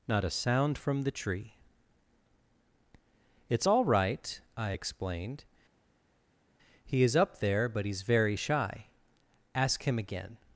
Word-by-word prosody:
Not 105 -4 +1
a 90 - -3
sound 135 +3 +2
from 140 -1 -2
the 140 - 0
tree. 100 -1 -6 2.0
'It's 120 +9 +1
all 225 +6 +6
right,' 95 - +1 0.2
I 110 -3 -3
explained, 95 - -6 1.4
'he 130 -1 +1
is 125 +5 +5
up 190 +3 +4
there, 105 +4 +1
but 105 -3 -4
he's 100 -1 -4
very 110 -1 +3
shy. 120 -2 -2 0.7
Ask 130 0 +1
him 135 -5 0
again.' 100 +1 -8
115 Hz, 125 wpm, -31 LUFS, 100-135 Hz, 2.0 s, all